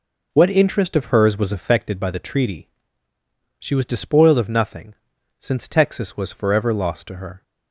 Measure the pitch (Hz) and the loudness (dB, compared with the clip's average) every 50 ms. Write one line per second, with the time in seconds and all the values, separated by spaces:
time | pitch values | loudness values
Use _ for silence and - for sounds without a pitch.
0 | _ _ _ _ _ _ _ 143 175 185 185 190 196 190 - - 190 - - 156 | _ _ _ _ _ _ _ 4 4 4 4 2 2 2 0 -2 -2 0 -2 -4
1 | - - - 113 107 110 104 101 107 95 101 95 - - 120 113 _ - 101 95 | -2 2 2 4 4 4 2 0 -2 -4 -4 -8 0 0 0 0 _ -6 -6 -6
2 | 98 92 90 90 - - - 143 131 104 92 80 - _ _ _ _ _ _ _ | -6 -6 -6 -8 -10 -4 -4 -2 -2 -2 -6 -12 -14 _ _ _ _ _ _ _
3 | _ _ _ _ _ _ _ _ _ _ _ _ - - 143 135 123 - 120 - | _ _ _ _ _ _ _ _ _ _ _ _ -8 -4 -2 -2 -2 -2 -6 -8
4 | - - - 151 160 160 151 127 107 98 113 117 107 - - 85 - 107 107 _ | -4 0 4 6 6 6 4 4 0 0 0 -2 -2 -2 -6 -18 -18 -18 -20 _
5 | _ _ _ _ _ _ _ _ - - 135 123 - - - 165 147 - - - | _ _ _ _ _ _ _ _ -6 -6 -6 -6 -6 -2 0 0 0 0 -2 -10
6 | 107 - - - 98 - - _ - 98 101 107 113 120 110 104 95 85 80 - | -10 -8 -6 -8 -8 -8 -8 _ -2 0 0 0 0 -2 -2 -2 -4 -4 -6 -8
7 | - - 98 87 92 87 85 92 _ _ _ _ _ _ | -14 -16 -14 -12 -12 -14 -14 -18 _ _ _ _ _ _